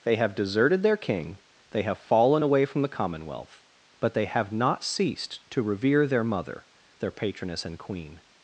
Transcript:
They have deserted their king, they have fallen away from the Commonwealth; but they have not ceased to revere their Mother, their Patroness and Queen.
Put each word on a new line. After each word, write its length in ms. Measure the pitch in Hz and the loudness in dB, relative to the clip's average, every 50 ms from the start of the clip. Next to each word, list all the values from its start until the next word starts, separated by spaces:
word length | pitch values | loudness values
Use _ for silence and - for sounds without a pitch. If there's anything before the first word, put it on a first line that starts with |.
| _ | _
They 120 | 120 117 | 2 2
have 200 | 107 117 104 98 | 2 2 0 0
deserted 480 | 107 101 95 98 107 120 143 185 190 190 | -2 -4 0 2 4 4 4 4 4 2
their 140 | 214 214 | 2 0
king, 420 | 208 - - 113 87 78 85 101 - _ _ _ _ _ _ | 0 0 -2 -2 -2 -4 -8 -12 -14 _ _ _ _ _ _
they 120 | - 110 101 | -4 -2 -2
have 140 | 107 95 | -2 -4
fallen 460 | - - - 120 110 117 131 147 156 | -6 0 2 4 6 6 6 6 4
away 240 | 156 143 143 135 139 | 4 4 4 2 2
from 160 | 139 - 147 | 2 0 -2
the 60 | 139 | -2
Commonwealth; 800 | 139 - - 107 87 82 80 80 78 67 57 - - - - _ _ _ _ _ _ _ _ | -2 -2 -4 -4 -4 -4 -8 -10 -10 -10 -12 -12 -16 -20 -20 _ _ _ _ _ _ _ _
but 140 | - 113 - | -2 0 0
they 120 | 113 107 | 0 -2
have 260 | 95 - 120 107 95 | 0 0 -2 -2 0
not 320 | 107 110 120 139 - - - | -2 0 0 0 0 -2 -4
ceased 680 | - - - 196 147 - - - - - - - _ | -8 -2 -2 -2 -2 -2 -6 -10 -12 -12 -18 -16 _
to 100 | - 135 | -4 -2
revere 460 | 110 104 101 98 120 135 143 147 147 | 0 0 0 0 2 4 4 4 4
their 160 | 135 135 120 113 | 4 2 0 2
Mother, 420 | 117 107 90 76 - - - - _ _ _ _ _ _ _ | 0 -2 -2 -4 -6 -12 -14 -14 _ _ _ _ _ _ _
their 120 | - 95 | -6 -6
Patroness 540 | - - 113 101 95 - 95 90 85 - - | -4 -4 -4 -4 -4 -4 -8 -8 -6 -8 -8
and 120 | 90 82 | -10 -12
Queen. 440 | - - - 101 90 80 76 80 80 _ _ _ _ | -12 -10 -10 -10 -10 -10 -12 -16 -20 _ _ _ _